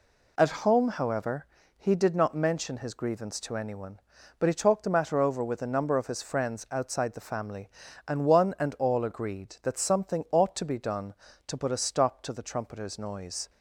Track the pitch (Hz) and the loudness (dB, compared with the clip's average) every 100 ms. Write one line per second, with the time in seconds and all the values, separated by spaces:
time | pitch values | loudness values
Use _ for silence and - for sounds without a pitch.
0 | _ _ _ - 160 - 214 233 247 208 | _ _ _ 2 2 2 4 4 2 -2
1 | 123 110 120 139 - _ _ _ - 190 | 0 0 -2 -4 -8 _ _ _ 0 4
2 | 190 170 165 151 156 165 - 127 127 - | 4 4 2 4 0 0 -4 -6 -8 -4
3 | 120 113 107 - - 113 107 101 95 104 | -4 -4 -6 -10 -6 -6 -6 -8 -12 -14
4 | _ - - _ 170 165 214 214 202 170 | _ -20 -20 _ 0 4 2 2 2 0
5 | 151 147 139 131 120 120 123 131 147 135 | 2 2 2 0 -4 -2 -2 -2 2 0
6 | 123 120 - 139 120 113 - 131 127 - | 0 -8 -4 -2 -2 -6 -6 -6 -4 -2
7 | 120 143 - 113 104 101 98 - - - | -2 -4 -8 -6 -6 -10 -12 -20 -20 -20
8 | - 143 143 160 190 - 143 - 131 123 | -6 0 6 6 6 2 -2 0 2 2
9 | 117 - 107 95 92 - 131 - - 190 | 0 -2 -6 -6 -12 -6 -6 -4 0 0
10 | 190 170 - 160 190 - 160 123 113 101 | 0 -6 2 4 4 0 -4 -4 -2 -4
11 | 101 - - - - 135 135 123 - - | -6 -12 -20 -20 -12 -6 -4 -2 -2 2
12 | 127 - - 120 - 123 113 110 104 - | 2 2 -10 -10 -6 -6 -6 -10 -10 -8
13 | 104 101 90 - - _ | -8 -8 -8 -10 -10 _